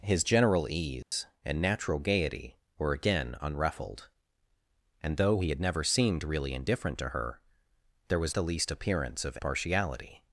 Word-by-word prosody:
His 95 -5 +3
general 105 -7 +5
ease, 75 -5 -3 0.2
and 75 +2 -2
natural 95 -5 +1
gaiety 95 +3 0 0.2
were 75 -1 0
again 70 -6 0
unruffled, 75 +2 -4 0.9
and 75 0 -3
though 100 +1 +4
he 90 -3 0
had 75 - -2
never 90 -3 0
seemed 110 -11 +4
really 75 -3 -3
indifferent 65 0 -2
to - - -3
her, - - -5 0.7
there 85 - +2
was 80 -2 -1
the 100 - +1
least 85 -2 0
appearance - - -2
of - - -6
partiality. - - -2
80 Hz, 150 wpm, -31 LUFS, 75-95 Hz, 0.9 s, general